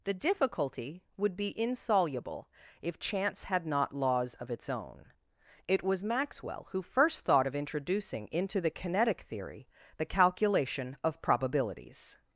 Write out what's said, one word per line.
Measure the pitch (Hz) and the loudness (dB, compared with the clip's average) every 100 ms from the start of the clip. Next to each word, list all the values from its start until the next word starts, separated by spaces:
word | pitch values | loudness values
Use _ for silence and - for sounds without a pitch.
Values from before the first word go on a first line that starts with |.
The | - | -4
difficulty | 190 302 392 262 - 139 - 120 175 _ - | -2 0 2 0 0 -4 -4 -10 -12 _ -2
would | 202 | -2
be | 180 202 - | 0 -6 -2
insoluble | 233 247 - 202 165 131 - 78 - _ - - | -2 -2 2 4 4 -2 -6 -10 -12 _ -20 -8
if | 170 - | -8 -4
chance | - 196 196 - | -4 -2 -2 -2
had | - 185 | -2 -2
not | 165 143 139 | 0 0 0
laws | 139 135 127 127 | 0 2 2 0
of | - 123 | -6 -6
its | 120 - | -6 -4
own. | 120 78 57 - _ _ _ _ - - | -6 -6 -16 -20 _ _ _ _ -18 -2
It | 190 | 0
was | 190 185 | 2 0
Maxwell | 208 240 285 - 87 64 - | 0 -2 -4 -6 -8 -8 -6
who | 185 | -6
first | - - 311 - | -2 2 4 2
thought | - 143 | 4 4
of | 131 | 4
introducing | 143 147 147 143 202 - 117 104 | 0 -2 -4 0 0 0 -4 -4
into | 165 190 196 | -2 0 0
the | 165 | 0
kinetic | - 180 185 240 - | -2 -2 2 2 0
theory | - 107 87 90 - _ - - | -6 -8 -8 -12 -18 _ -20 -8
the | |
calculation | 156 190 180 - 214 190 131 - 127 135 | -2 6 4 6 2 4 2 -2 -6 -2
of | 160 - | -2 0
probabilities. | - 123 131 143 113 90 - - - - _ | 2 4 4 2 0 -4 -10 -8 -8 -8 _